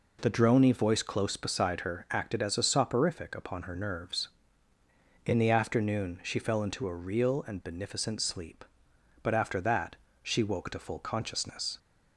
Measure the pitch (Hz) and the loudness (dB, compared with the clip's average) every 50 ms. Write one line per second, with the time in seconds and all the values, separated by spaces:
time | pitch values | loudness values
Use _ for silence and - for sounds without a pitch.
0 | _ _ _ - - 117 98 - 117 113 123 135 135 131 120 - 110 107 110 - | _ _ _ -2 -2 0 4 6 6 8 8 8 8 6 6 4 4 2 2 2
1 | - - - 104 98 101 - - - - - - 104 90 87 - - 90 87 85 | 0 -2 0 0 0 0 -2 -6 -6 -6 -2 0 0 0 0 -2 -4 -6 -6 -6
2 | - _ - 107 - - - 107 107 104 - - 113 - - 143 123 - - 120 | -6 _ -4 -4 -2 -2 -2 -2 -2 -2 0 0 0 2 2 2 2 2 2 2
3 | 147 175 160 - 82 76 - - - - 98 90 85 92 87 90 104 104 92 85 | 2 2 0 -4 -12 -10 -10 -12 -8 -8 -8 -8 -8 -8 -6 -6 -4 -4 -6 -6
4 | 87 - - - - - _ _ _ _ _ _ _ _ _ _ _ _ _ _ | -8 -8 -6 -6 -6 -8 _ _ _ _ _ _ _ _ _ _ _ _ _ _
5 | _ _ _ _ _ - 120 117 113 113 113 113 110 - - 120 104 104 104 104 | _ _ _ _ _ 0 2 4 4 6 4 4 2 2 0 2 2 2 0 0
6 | 98 90 87 90 - - - 120 - - 110 107 104 101 - - - 92 87 85 | -2 -4 -6 -8 -10 -4 -4 -2 0 0 0 0 0 -2 -4 -4 -4 -6 -4 -6
7 | 90 92 101 117 123 127 135 147 - - 104 90 - 87 85 87 98 - - - | -6 -2 0 2 2 2 0 -2 -4 -6 -8 -6 -6 -8 -8 -8 -8 -6 -6 -6
8 | - 117 110 101 - - - 95 82 80 - _ - _ _ _ _ _ _ _ | -4 -4 -4 -2 -4 -4 -4 -6 -10 -12 -14 _ -20 _ _ _ _ _ _ _
9 | _ _ _ - _ 127 120 110 101 - - 95 87 113 117 98 82 - - - | _ _ _ -4 _ 0 2 2 0 0 -2 -2 2 2 2 2 0 -4 -10 -20
10 | _ _ _ _ _ - - 131 110 101 101 87 - - - - - - 85 - | _ _ _ _ _ -2 0 0 2 0 -2 -4 -4 -6 -10 -8 -8 -8 -8 -6
11 | - - - 110 110 - - - - - - - - - - - _ _ _ _ | -4 -4 -4 -4 -4 -4 -6 -6 -6 -6 -8 -8 -8 -8 -8 -8 _ _ _ _
12 | _ _ _ | _ _ _